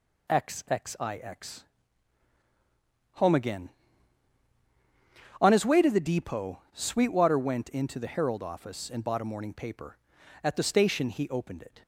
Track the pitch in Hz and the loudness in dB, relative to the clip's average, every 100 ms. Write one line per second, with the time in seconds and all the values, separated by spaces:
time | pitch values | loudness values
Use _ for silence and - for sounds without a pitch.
0 | _ _ - 156 - - - 127 - - | _ _ 0 0 0 -14 -4 -6 -4 -8
1 | 110 104 113 90 - - _ _ _ _ | -6 -6 -12 -14 -16 -16 _ _ _ _
2 | _ _ _ _ _ _ _ _ _ _ | _ _ _ _ _ _ _ _ _ _
3 | _ - 185 156 120 98 90 _ _ _ | _ 2 4 4 0 -6 -10 _ _ _
4 | _ _ _ _ _ _ _ _ _ _ | _ _ _ _ _ _ _ _ _ _
5 | _ - - - 190 214 226 330 320 202 | _ -20 -20 4 6 6 6 6 6 2
6 | 156 170 - 117 95 90 _ - - 240 | 2 -2 -2 -6 -6 -10 _ -10 -4 0
7 | 247 180 170 147 131 123 - 135 135 131 | 2 4 4 4 0 -4 -4 -4 -4 -4
8 | 113 - 143 107 90 85 - 92 - 123 | -6 -2 -2 -2 -8 -10 -14 -12 -8 -6
9 | 117 113 110 107 107 - 117 - 71 - | -4 -4 -4 -8 -8 -8 -10 -10 -16 -18
10 | _ _ - - 151 160 151 208 202 - | _ _ -20 -4 -2 0 2 4 2 2
11 | 127 107 143 127 - 87 - - | -4 -4 -4 -4 -6 -14 -16 -20